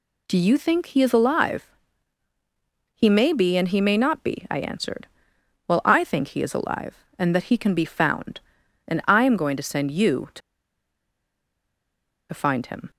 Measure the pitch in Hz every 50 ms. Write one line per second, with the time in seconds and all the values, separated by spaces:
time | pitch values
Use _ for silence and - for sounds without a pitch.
0 | _ _ _ _ _ - - 180 175 196 254 302 - 339 330 349 339 - - 269
1 | 262 247 247 226 226 254 302 330 - - - 90 - _ _ _ _ _ _ _
2 | _ _ _ _ _ _ _ _ _ _ _ _ _ _ _ _ _ _ _ _
3 | - 214 202 208 240 320 349 240 185 180 180 180 180 180 190 196 196 202 202 214
4 | 247 302 320 - _ - - - - - - 143 - - - - - - - -
5 | - _ _ _ _ _ _ _ _ _ _ _ _ - 175 - - 202 208 320
6 | 349 - - 156 - - - - - 147 - - - - - - - - - _
7 | _ _ _ - 185 175 170 180 - - 247 220 - 208 180 170 160 - - -
8 | 165 147 - - - - - - _ _ _ _ _ _ _ _ _ - 170 156
9 | - - 196 214 247 269 240 180 156 143 139 139 139 - - 143 143 143 143 175
10 | 220 175 135 107 - - _ - _ _ _ _ _ _ _ _ _ _ _ _
11 | _ _ _ _ _ _ _ _ _ _ _ _ _ _ _ _ _ _ _ _
12 | _ _ _ _ _ _ 165 - - 143 135 123 - - - - - - _